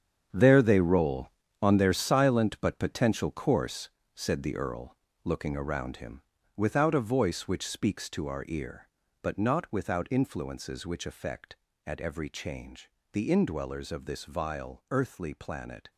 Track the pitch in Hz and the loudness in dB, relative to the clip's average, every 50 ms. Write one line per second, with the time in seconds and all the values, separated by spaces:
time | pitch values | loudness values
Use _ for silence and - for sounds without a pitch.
0 | _ _ _ _ _ _ - 92 120 131 135 139 123 107 104 95 87 82 92 90 | _ _ _ _ _ _ 4 6 8 10 10 10 8 8 6 6 6 6 4 4
1 | 80 71 67 65 69 - _ _ _ _ _ _ 107 101 101 98 98 95 90 - | 4 2 0 -4 -8 -12 _ _ _ _ _ _ 4 6 6 6 6 4 4 2
2 | - - 143 131 139 139 123 117 113 104 - - - 87 - _ - 82 _ - | 0 2 4 4 4 4 4 4 2 0 -2 -2 -2 -2 -2 _ -6 -6 _ 2
3 | 131 113 101 - - 76 - - - 156 127 85 64 60 - - - - _ _ | 2 2 2 0 -2 -4 -4 -2 0 0 2 2 0 -4 -8 -12 -14 -16 _ _
4 | _ _ _ - - - 85 71 69 76 52 50 69 65 60 58 62 64 _ _ | _ _ _ -8 -2 -2 -2 -2 -2 -4 -4 -4 -4 -6 -6 -8 -12 -16 _ _
5 | _ _ _ _ _ 82 80 - - 78 71 71 71 73 76 69 64 64 65 - | _ _ _ _ _ -4 -4 -2 -2 -4 -4 -4 -4 -4 -4 -4 -6 -8 -10 -12
6 | 64 58 60 69 _ _ _ _ _ _ _ - 104 107 - 143 151 160 156 143 | -14 -14 -14 -16 _ _ _ _ _ _ _ -2 -2 0 2 2 2 2 2 0
7 | 113 101 127 135 113 87 85 - - - 92 - - - - - - 107 - - | 0 0 0 2 2 0 0 -4 -4 -4 -4 -4 -4 -10 -6 -2 -2 -2 -2 -2
8 | - - - - 76 71 67 69 - - 82 76 65 60 - - - _ _ _ | -12 -10 -8 -6 -6 -6 -6 -8 -6 -6 -6 -6 -6 -8 -12 -16 -20 _ _ _
9 | _ _ _ _ - 85 90 - 104 120 139 170 - _ - 98 - - 92 87 | _ _ _ _ -6 -6 -2 0 0 0 0 -2 -2 _ -6 -4 -2 -2 -2 -2
10 | 87 - 131 127 135 - - 95 69 67 67 64 - - 67 - - 82 87 82 | -2 0 0 0 0 0 -2 -6 -6 -6 -8 -10 -8 -10 -10 -8 -6 -8 -8 -6
11 | - - - - - 80 60 - - _ - _ _ _ _ _ _ - 76 - | -6 -10 -10 -8 -8 -8 -8 -8 -14 _ -20 _ _ _ _ _ _ -10 -8 -6
12 | - 85 71 80 78 71 - - - 85 69 64 60 64 64 - - _ _ _ | -6 -6 -6 -6 -8 -8 -8 -10 -10 -8 -10 -10 -12 -14 -16 -18 -20 _ _ _
13 | _ _ _ 104 110 131 170 202 185 - 80 73 69 65 67 71 69 - 82 73 | _ _ _ -4 -2 0 2 2 2 0 -2 -6 -6 -6 -6 -8 -8 -8 -10 -10
14 | 65 73 69 - - 73 71 82 80 80 76 71 64 64 65 - _ _ 139 131 | -8 -8 -10 -10 -10 -8 -6 -4 -4 -4 -6 -8 -8 -12 -14 -18 _ _ -2 -2
15 | 131 - - - 87 78 69 _ - - 82 69 60 62 60 53 _ - _ | -2 -2 -6 -10 -8 -8 -8 _ -10 -10 -8 -8 -8 -12 -14 -16 _ -20 _